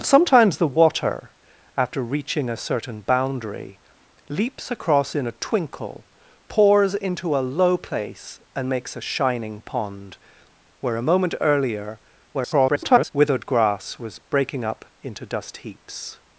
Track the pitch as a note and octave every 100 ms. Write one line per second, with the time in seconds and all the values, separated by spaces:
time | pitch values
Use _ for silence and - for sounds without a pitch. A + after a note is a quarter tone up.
0 | - C#4 F4 B3+ A3 - D3+ C3+ D#3+ -
1 | A#2+ - - _ _ _ _ - B2+ C#3+
2 | A#2+ C#3+ C#3 D#3+ B2+ A2+ - B2+ B2+ G#2+
3 | G2+ B2+ C3+ C3+ A2 G#2+ A2 G2 _ _
4 | _ _ _ D3+ A3+ - - A#3+ - C#3+
5 | - D3+ B2 - - G#3 D#3+ - A#2 -
6 | _ _ _ _ _ - G3+ G3+ G3 G3+
7 | F#3+ F3 F3 C#3 B2+ D3 F3+ F3+ - B2+
8 | G#2+ G#2+ - - _ - C3 C3 - A#2+
9 | - - C3+ B2 A2 G#2 - C3 G#2 G2
10 | G2 - _ _ _ _ _ _ C3 A2+
11 | B2+ F#3 F3+ - D3 C#3+ B2 G#2 G#2 G#2+
12 | _ _ _ D3 B2 D3 C3 C#3+ - B3
13 | - G#3 D3 C3 - B2 G#2+ G2+ - -
14 | A2+ - _ C#3 C3+ C3+ A2+ A2+ - _
15 | C3 G#2+ G#2+ A2 - - A2+ F#2+ - -
16 | - - _